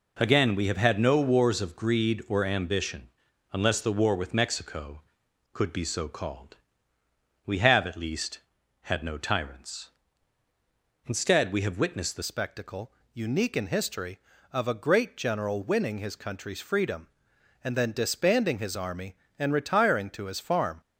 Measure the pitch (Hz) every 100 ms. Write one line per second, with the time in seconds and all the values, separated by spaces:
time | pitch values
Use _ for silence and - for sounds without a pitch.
0 | _ - 113 143 127 98 101 95 117 101
1 | 120 147 135 123 120 104 92 - 110 117
2 | 113 113 - 101 98 98 87 98 - 76
3 | 67 _ _ _ _ 98 107 107 117 101
4 | 110 92 87 110 117 - - 82 73 73
5 | _ _ _ _ _ - 101 90 82 -
6 | 78 - 85 69 69 - _ _ _ _
7 | _ _ _ _ - 98 123 120 92 87
8 | 82 78 - - _ _ _ _ - 87
9 | 80 76 - 101 71 62 - - - _
10 | _ _ _ _ _ _ _ _ _ _
11 | - 117 - 175 104 98 104 90 175 104
12 | 90 - - - 101 - - 98 110 _
13 | _ 117 110 147 233 135 98 185 - -
14 | 90 95 _ _ _ 131 120 110 135 202
15 | 247 - 123 104 104 101 98 214 147 104
16 | 104 - - 98 104 95 - 202 185 85
17 | 78 _ _ _ _ _ 131 123 120 113
18 | 110 - 175 240 196 113 104 98 92 90
19 | 95 - _ - 143 147 143 196 226 123
20 | 98 - 98 95 - 175 104 80 _